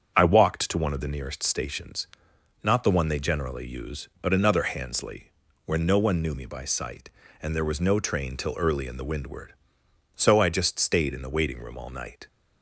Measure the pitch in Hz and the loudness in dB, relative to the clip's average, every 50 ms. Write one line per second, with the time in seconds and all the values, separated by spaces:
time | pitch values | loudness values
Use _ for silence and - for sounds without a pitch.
0 | _ _ _ - 90 85 92 110 101 90 - - - - - 82 80 73 73 69 | _ _ _ 2 4 6 8 8 8 6 4 -4 -6 -4 -2 -2 0 0 -2 -2
1 | 71 71 71 71 67 67 - - - - - - 65 71 - - - - - - | -4 -4 -4 -4 -6 -8 -8 -6 -4 -4 -2 -4 -4 -6 -6 -10 -10 -10 -10 -10
2 | - _ - _ _ _ _ _ _ _ _ _ - 104 113 123 - 110 92 87 | -10 _ -18 _ _ _ _ _ _ _ _ _ 0 2 2 4 4 4 4 4
3 | 80 78 76 71 71 - 80 73 67 62 64 62 62 62 62 62 57 55 71 - | 2 2 0 -2 0 0 -2 0 -2 -6 -6 -8 -8 -8 -10 -10 -8 -10 -10 -12
4 | - - _ _ - 90 92 95 101 107 95 87 78 - - 73 64 60 58 - | -12 -16 _ _ -2 0 2 4 4 4 4 2 0 -2 -4 -6 -8 -6 -6 -6
5 | - 52 50 50 - _ _ _ _ _ _ _ _ - 80 80 82 87 98 101 | -6 -8 -12 -14 -16 _ _ _ _ _ _ _ _ -2 0 2 4 4 4 4
6 | 104 107 90 82 80 80 73 67 64 62 - 65 69 - - - 65 58 - - | 4 2 2 0 0 -2 -4 -6 -8 -10 -10 -10 -6 -6 -6 -6 -6 -8 -10 -14
7 | _ - _ _ _ - - _ - 78 80 80 78 78 76 69 87 95 101 104 | _ -20 _ _ _ -20 -18 _ -6 -4 -2 0 0 0 0 0 2 2 2 2
8 | 98 - - 73 69 62 65 67 - 78 - - 87 80 76 69 67 62 60 65 | 0 -2 -4 -4 -4 -6 -6 -4 -4 -4 -2 0 2 2 2 0 -2 -6 -6 -8
9 | 67 71 78 76 69 69 - 69 - - - _ _ _ _ _ _ _ _ _ | -6 -4 -4 -4 -6 -8 -10 -12 -14 -16 -20 _ _ _ _ _ _ _ _ _
10 | _ _ _ - - 120 104 107 98 87 82 92 85 - - - - - - 87 | _ _ _ 2 6 6 8 8 6 4 2 0 -2 -2 -2 -2 -2 0 2 0
11 | 76 69 65 65 65 64 67 80 80 69 64 60 58 60 60 60 60 64 64 65 | 0 0 -4 -6 -8 -4 0 0 0 0 -4 -8 -12 -12 -12 -10 -12 -10 -10 -10
12 | 60 - - _ - _ _ _ _ _ _ _ | -10 -12 -14 _ -20 _ _ _ _ _ _ _